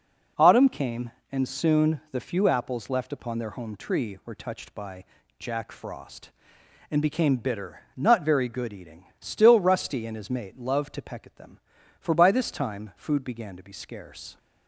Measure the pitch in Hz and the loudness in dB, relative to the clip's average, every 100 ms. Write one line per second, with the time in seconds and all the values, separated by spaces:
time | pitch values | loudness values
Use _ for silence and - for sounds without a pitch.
0 | _ _ _ - 160 220 269 - 127 117 | _ _ _ 6 8 8 4 2 -4 -2
1 | 120 _ _ 135 131 - 165 156 156 151 | -8 _ _ -4 -4 0 2 4 4 0
2 | _ 127 - 175 196 127 - 120 - 127 | _ -8 -4 0 2 0 -2 -8 -2 -4
3 | - 139 120 117 113 127 117 101 - 175 | -4 -10 -6 -6 -6 -8 -8 -10 -4 -2
4 | 113 95 - 107 - 113 - - 101 92 | -2 -8 -12 -10 -10 -10 -12 -12 -10 -12
5 | - _ _ _ - 113 110 - 107 76 | -18 _ _ _ -6 -6 -6 -12 -10 -10
6 | 71 - - _ _ _ _ _ _ 147 | -14 -20 -20 _ _ _ _ _ _ -2
7 | 147 - 156 127 127 104 92 - _ - | -2 0 2 2 -2 -4 -8 -14 _ -2
8 | 165 214 156 143 123 117 120 101 85 80 | 4 4 4 0 0 -4 -8 -8 -16 -18
9 | - _ - - 220 233 180 185 - 120 | -20 _ -16 6 8 8 6 2 0 -4
10 | 113 110 101 127 98 135 120 139 147 - | -4 -8 -4 -4 -4 -8 -2 -2 -2 -10
11 | - 117 - _ - - _ _ _ _ | -10 -14 -14 _ -20 -20 _ _ _ _
12 | - 160 180 220 - - 123 101 104 _ | -2 6 6 4 -4 -4 -6 -4 -12 _
13 | - 147 131 117 107 90 98 - - 110 | -2 -2 -2 -10 -10 -12 -14 -16 -14 -14
14 | 82 - - - _ _ | -14 -16 -18 -20 _ _